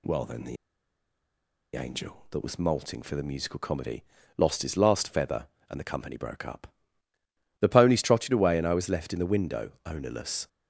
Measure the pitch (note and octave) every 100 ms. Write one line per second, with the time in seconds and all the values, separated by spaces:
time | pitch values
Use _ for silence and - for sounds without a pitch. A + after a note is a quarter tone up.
0 | D#2+ D2+ A#1+ A#1 B1 A#1+ _ _ _ _
1 | _ _ _ _ _ _ _ A#1+ B1 -
2 | - - - - - - F2 D2 - A#1
3 | - D2 C#2+ C#2 - - - C#2+ A#1+ A#1+
4 | _ _ _ - D#2+ - - F2+ G#2+ G2+
5 | - D#2 C2+ A1 - _ _ C#2 - C2
6 | C2 B1 A#1+ - - - - _ _ _
7 | _ _ _ _ _ _ G#2+ B2 B2 A#2+
8 | - A#2+ - B2 F#2 E2+ E2 F2 F2 F2
9 | - F2+ F2+ G#2 E2+ A#1 A1 - - D#2+
10 | B1+ A#1 A#1+ - - _